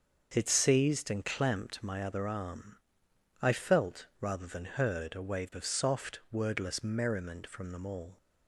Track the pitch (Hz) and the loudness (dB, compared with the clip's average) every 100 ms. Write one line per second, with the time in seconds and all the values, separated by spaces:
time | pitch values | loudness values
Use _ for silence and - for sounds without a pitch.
0 | _ _ _ 120 - - - 131 143 143 | _ _ _ 0 4 4 8 8 6 2
1 | - 101 - - 135 98 - - 101 98 | -2 -2 -2 0 2 2 -2 -8 -6 -2
2 | 98 98 101 107 90 82 101 - _ _ | -2 -2 -2 -2 -4 -8 -14 -20 _ _
3 | _ _ _ _ 131 123 - 180 95 - | _ _ _ _ 2 2 4 4 4 -6
4 | - _ 101 95 90 87 90 - 127 85 | -20 _ -2 -2 -4 -8 -6 0 0 0
5 | 80 95 95 95 90 90 - - 135 131 | -4 -6 -4 -4 -4 -6 -4 0 2 0
6 | - - - 113 110 104 90 - 110 113 | -4 -12 -6 -2 0 0 -2 -4 -2 0
7 | 120 101 87 85 - - 92 90 95 95 | 0 0 -4 -10 -12 -10 -8 -6 -6 -6
8 | 82 98 _ _ | -10 -16 _ _